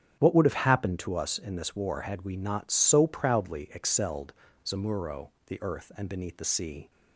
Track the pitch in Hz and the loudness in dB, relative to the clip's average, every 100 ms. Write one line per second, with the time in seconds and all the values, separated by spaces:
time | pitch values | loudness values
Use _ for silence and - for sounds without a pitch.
0 | _ _ 151 170 151 - 135 127 98 87 | _ _ 6 8 6 4 4 4 2 -2
1 | - 87 73 - 110 90 85 101 98 76 | -2 -4 -4 -6 -6 -6 -6 -4 -4 -4
2 | - 98 95 92 98 104 - - - 151 | -6 -6 -6 -6 -4 -4 -2 2 6 6
3 | 160 - 135 117 87 80 76 - - - | 4 2 2 2 0 -8 -10 -8 -2 0
4 | 95 73 69 _ - _ - 98 104 104 | 0 -4 -10 _ -20 _ -6 -4 -2 -2
5 | 82 71 73 _ _ 120 101 80 - - | -4 -8 -12 _ _ -8 -6 -6 -10 -10
6 | 98 92 90 - - - 82 73 - _ | -8 -6 -8 -6 -6 -4 -6 -10 -16 _
7 | _ | _